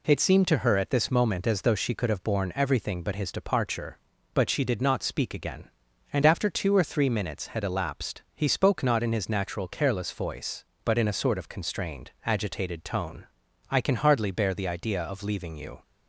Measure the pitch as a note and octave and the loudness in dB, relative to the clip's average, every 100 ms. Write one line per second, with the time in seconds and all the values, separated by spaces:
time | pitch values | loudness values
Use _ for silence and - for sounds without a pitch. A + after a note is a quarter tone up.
0 | - C#3+ - F#3+ F#3 C#3 A#2+ G2 F#2+ B2 | 4 2 6 4 4 2 4 2 2 0
1 | - B2 A#2+ F#2 A2+ G#2 B2 G#2+ - A2+ | 2 2 2 2 0 2 2 0 -2 -2
2 | A2 G2+ - G2+ F#2+ C3 C#3 C3 - F2+ | -2 0 0 0 0 -2 0 0 0 -4
3 | F2 G2 F#2+ - - B2 G#2+ - D#2 - | -4 -4 -4 -6 -2 0 0 -4 -8 -14
4 | _ _ _ - A#2 - B2 A2 C3+ B2+ | _ _ _ 0 2 0 0 0 2 0
5 | - - B2 - D#2+ C2 - _ _ _ | -2 -2 -2 -4 -8 -10 -16 _ _ _
6 | _ D3 D3+ E3+ G#3+ - G3 G3+ E3 - | _ 4 4 4 0 0 2 2 2 2
7 | C#3 A2+ F2 D2+ - A2 G2 F#2+ E2+ C#2+ | 2 2 -2 -6 -8 -4 -2 -2 -4 -6
8 | - - _ _ D3 - F#3+ - B2+ A#2 | -10 -10 _ _ -2 4 2 4 0 2
9 | A#2 A2+ G2+ G#2 G2 - F#2 - C#3+ G2 | 0 -2 0 -2 -2 -6 -6 0 0 0
10 | F2 - F2 B1+ - - _ _ - A2 | -4 -4 -4 -4 -10 -12 _ _ 0 2
11 | G#2+ G2+ C3 F#2+ - - F2 - F2 C#2 | 2 0 0 0 -4 -8 -6 -4 -6 -6
12 | - _ - G#2+ G#2 - F2+ E2 - A2 | -14 _ -2 -2 -2 -4 -4 -6 -4 -4
13 | E2 E2+ - _ _ _ _ C3+ - B2 | -4 -10 -18 _ _ _ _ -2 0 2
14 | D3+ C3+ G#2 F#2 G2 F#2 F#2 F2 A2+ F#2+ | 4 4 2 0 0 0 -4 -2 -2 -2
15 | E2 F#2+ G#2 G2+ F2 D#2+ C#2+ - _ _ | -4 -6 -4 -4 -4 -8 -10 -12 _ _